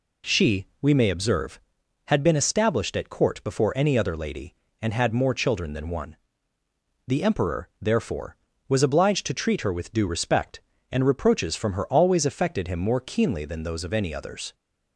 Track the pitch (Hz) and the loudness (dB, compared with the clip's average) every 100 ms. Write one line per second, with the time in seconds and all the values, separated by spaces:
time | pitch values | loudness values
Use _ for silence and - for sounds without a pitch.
0 | _ _ - - 170 95 - _ 139 143 | _ _ -4 2 2 2 -4 _ 2 4
1 | 110 85 101 87 65 - _ _ _ _ | 2 2 0 0 -2 -12 _ _ _ _
2 | - 151 147 151 - - 220 131 90 98 | 0 2 4 2 0 0 0 0 -2 -6
3 | - - 131 - - - 104 131 147 123 | -8 0 0 0 -8 0 0 2 2 2
4 | 98 80 78 69 71 _ _ _ 110 107 | 0 -4 -8 -8 -12 _ _ _ -4 0
5 | 123 117 131 120 143 101 80 73 80 82 | 0 2 0 0 -2 -2 -4 -6 -6 -6
6 | 73 - _ _ _ _ _ _ _ _ | -8 -16 _ _ _ _ _ _ _ _
7 | - 135 196 208 92 60 - _ 101 113 | -4 0 0 2 0 -2 -8 _ 2 2
8 | - 76 - _ _ _ _ 135 139 147 | 0 -8 -8 _ _ _ _ 2 4 4
9 | 196 196 - 131 - 208 104 87 - 110 | 4 2 -4 -4 -2 0 0 -4 -2 0
10 | 95 85 - 139 - - _ _ _ 131 | 0 -2 0 0 0 -16 _ _ _ 0
11 | 131 131 220 226 82 - 110 95 92 139 | 2 2 2 2 -2 -4 -4 -2 0 4
12 | 180 180 139 - 175 101 87 85 98 123 | 4 4 0 0 -2 -2 -4 -2 0 -2
13 | - - 214 85 76 80 82 82 85 107 | -2 0 0 0 -6 -6 -6 -6 -4 -2
14 | 92 71 52 - - _ _ _ _ | -2 -6 -10 -12 -14 _ _ _ _